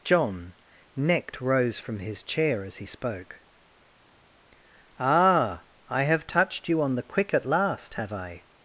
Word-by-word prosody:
John 95 - +1 0.4
necked 160 +4 0
rose 130 -3 +2
from 110 -3 -8
his 100 +2 -7
chair 150 -10 0
as 95 - -10
he - - -12
spoke. - - -8 1.6
"Ah, 150 - +4 0.2
I 130 +2 +1
have 160 +2 +2
touched 180 0 +1
you 165 -2 +2
on 135 -3 0
the 125 - -3
quick 200 +1 -2
at - - +2
last, 195 0 0
have 105 -2 -6
I? 90 -3 -9
130 Hz, 145 wpm, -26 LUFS, 105-165 Hz, 1.6 s, Ah